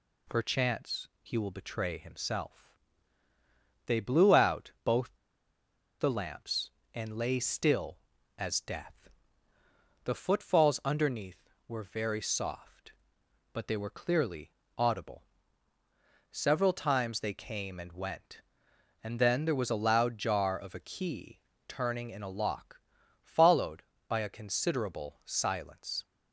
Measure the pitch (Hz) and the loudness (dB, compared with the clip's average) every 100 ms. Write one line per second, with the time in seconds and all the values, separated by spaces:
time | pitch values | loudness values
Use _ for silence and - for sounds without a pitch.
0 | _ _ - 117 - - 127 113 - - | _ _ -4 -4 0 0 0 0 -6 -12
1 | - _ - 117 101 95 - - 92 80 | -12 _ -4 -2 -2 -6 -8 -2 -2 -4
2 | 82 80 - 107 - - _ _ _ _ | -10 -10 -4 -4 -6 -14 _ _ _ _
3 | _ _ _ _ _ _ _ _ - 113 | _ _ _ _ _ _ _ _ -2 -2
4 | 107 139 202 151 101 78 - _ - 117 | 2 4 8 8 6 2 -8 _ 0 0
5 | 123 _ _ _ _ _ _ _ _ _ | -2 _ _ _ _ _ _ _ _ _
6 | 147 113 85 73 - - - _ _ 117 | -2 0 -6 -10 -8 -8 -8 _ _ -10
7 | 110 110 120 127 - - 156 117 76 - | -8 -4 -2 -2 -2 0 2 2 -2 -12
8 | _ _ _ - 95 - - 82 - - | _ _ _ -8 -4 -4 -4 -10 -10 -20
9 | - _ _ _ _ _ _ _ _ _ | -20 _ _ _ _ _ _ _ _ _
10 | - 127 - 202 - 175 151 139 139 151 | -6 -6 0 -2 2 4 4 2 -4 0
11 | 147 120 95 - _ _ - 113 98 113 | 0 -2 -10 -16 _ _ -10 -8 -6 -4
12 | 110 107 - - 92 76 - - - _ | -2 -2 -4 -2 -4 -6 -14 -20 -20 _
13 | _ _ _ _ _ 120 - 107 101 - | _ _ _ _ _ -8 -4 -4 -4 -8
14 | - 175 113 82 71 _ _ - 120 98 | 0 0 0 -6 -14 _ _ 0 0 0
15 | - - _ _ _ _ _ _ _ _ | -8 -18 _ _ _ _ _ _ _ _
16 | _ _ _ - 151 160 190 - 151 135 | _ _ _ -2 2 4 4 2 0 0
17 | 120 113 104 95 - 110 98 90 87 87 | 0 -4 -6 -6 -8 -8 -6 -8 -10 -6
18 | 95 80 _ - _ _ _ _ _ _ | -6 -6 _ -20 _ _ _ _ _ _
19 | 113 117 123 127 160 139 123 110 110 113 | -8 2 4 4 2 0 0 2 4 4
20 | 120 113 117 104 98 95 98 95 - - | 4 0 0 2 2 0 -6 -12 -12 -6
21 | 180 107 - - _ _ - - 123 120 | -4 -4 -10 -20 _ _ -16 -4 -4 -4
22 | 120 101 101 95 104 71 - - _ _ | -8 -8 -8 -2 -2 -2 -10 -20 _ _
23 | _ _ _ - 165 156 82 80 _ _ | _ _ _ 6 8 8 2 -6 _ _
24 | _ 113 104 - 104 - - 139 104 80 | _ -2 -2 -8 -8 -2 -2 0 -2 -4
25 | 73 _ - - 107 95 76 - - - | -10 _ -8 -2 -2 -2 -8 -14 -10 -10
26 | - _ _ | -10 _ _